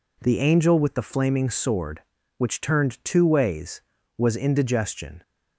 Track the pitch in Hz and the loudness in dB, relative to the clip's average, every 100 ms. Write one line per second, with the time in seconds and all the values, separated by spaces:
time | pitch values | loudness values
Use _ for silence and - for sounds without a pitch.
0 | _ _ 127 101 143 165 165 165 147 - | _ _ -2 0 4 4 4 2 2 -2
1 | - 135 135 135 131 - 135 101 76 78 | -6 -2 0 0 -2 -4 -2 -2 -4 -10
2 | _ _ _ _ 120 - - 151 139 - | _ _ _ _ -4 -4 -2 0 0 -4
3 | - 180 170 156 113 78 80 - _ _ | -2 2 4 4 2 -4 -10 -16 _ _
4 | _ - 120 107 139 139 127 120 107 - | _ -2 0 0 0 0 0 -2 -2 -8
5 | 71 82 _ _ _ | -14 -16 _ _ _